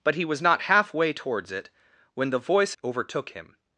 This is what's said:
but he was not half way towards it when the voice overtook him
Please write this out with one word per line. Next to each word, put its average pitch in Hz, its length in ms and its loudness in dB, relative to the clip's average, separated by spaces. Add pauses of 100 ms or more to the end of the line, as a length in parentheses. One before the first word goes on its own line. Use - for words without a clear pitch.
but 151 120 2
he 170 100 -2
was 151 160 -2
not 170 220 4
half 202 300 4
way 160 200 0
towards 101 400 -6
it 95 180 -8 (440)
when 135 160 -2
the 127 80 0
voice 196 440 2
overtook 123 480 -4
him - 260 -18 (200)